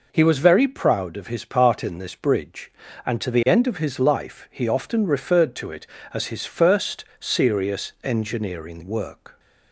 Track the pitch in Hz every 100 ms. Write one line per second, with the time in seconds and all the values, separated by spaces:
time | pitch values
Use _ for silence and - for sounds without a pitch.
0 | _ - 160 143 165 190 269 - 156 104
1 | 92 98 92 120 - 123 127 117 110 87
2 | 92 - 147 117 76 - - _ - -
3 | - 117 - 120 120 196 247 175 156 127
4 | 135 120 67 - - - 117 127 - 226
5 | 196 139 - 180 156 - 95 78 - -
6 | - 113 - 113 - - 170 208 - -
7 | - _ - - 131 104 98 98 - _
8 | - 113 110 113 104 87 80 85 85 110
9 | 82 - - _ _ _ _